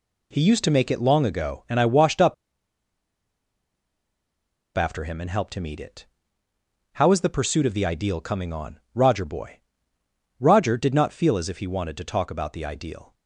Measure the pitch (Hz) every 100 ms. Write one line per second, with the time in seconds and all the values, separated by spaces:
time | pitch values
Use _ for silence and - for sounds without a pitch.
0 | _ _ _ 143 165 233 165 143 127 131
1 | 120 151 120 85 73 67 _ 120 117 131
2 | 156 - 170 - _ _ _ _ _ _
3 | _ _ _ _ _ _ _ _ _ _
4 | _ _ _ _ _ _ _ 90 82 -
5 | 78 82 87 101 95 101 80 76 67 -
6 | - _ _ _ _ _ _ _ _ -
7 | 151 190 175 - 127 156 139 101 92 80
8 | 101 82 - 98 87 80 69 - _ 113
9 | 131 110 82 76 55 - _ _ _ _
10 | _ _ _ _ 135 214 135 117 143 143
11 | 147 - 165 101 85 90 92 92 82 76
12 | 87 104 90 82 76 85 76 71 82 76
13 | - _